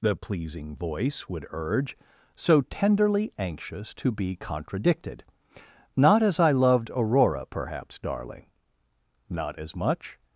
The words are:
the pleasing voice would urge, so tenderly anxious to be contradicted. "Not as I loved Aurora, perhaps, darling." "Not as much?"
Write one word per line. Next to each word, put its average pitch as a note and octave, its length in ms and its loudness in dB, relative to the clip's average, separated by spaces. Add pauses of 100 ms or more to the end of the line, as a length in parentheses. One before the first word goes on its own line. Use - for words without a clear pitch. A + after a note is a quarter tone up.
the G#2+ 140 2
pleasing D#2 600 -6
voice F2 540 -4
would E2+ 220 -6
urge, F2 460 -2 (380)
so D#3 260 4
tenderly G#3 800 2
anxious F#2 560 -6
to - 160 0
be F#2+ 260 -2
contradicted. - 880 -4 (720)
"Not F3 260 6
as G3+ 160 2
I D#3+ 140 6
loved B2+ 380 4
Aurora, A2 560 2
perhaps, - 520 -8
darling." A#1+ 480 -8 (800)
"Not D#2 300 -4
as D#2 160 -10
much?" G#2 440 -4 (160)